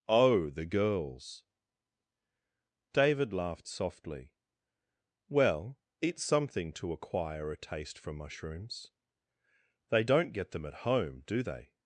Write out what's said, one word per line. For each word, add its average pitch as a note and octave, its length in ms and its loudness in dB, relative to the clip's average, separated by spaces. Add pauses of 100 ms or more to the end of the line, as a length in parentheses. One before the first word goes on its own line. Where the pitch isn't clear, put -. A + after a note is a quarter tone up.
"Oh, A2 420 6
the D#2 160 -6
girls" F2 760 -2 (1500)
David C#3 400 2
laughed F2 340 -4
softly. D#2+ 680 -6 (960)
"Well, A#2+ 500 2 (220)
it's E3+ 220 -2
something C3+ 500 0
to F2+ 180 -6
acquire D#2 600 -4
a D2+ 60 -8
taste - 420 -10
for - 120 -10
mushrooms. D#2+ 800 -10 (1000)
They A2+ 140 2
don't C#3 300 2
get F#2+ 180 -6
them D2+ 140 -6
at D2+ 200 -12
home, E2 420 0
do A#2+ 160 -2
they?" B1+ 320 -10 (100)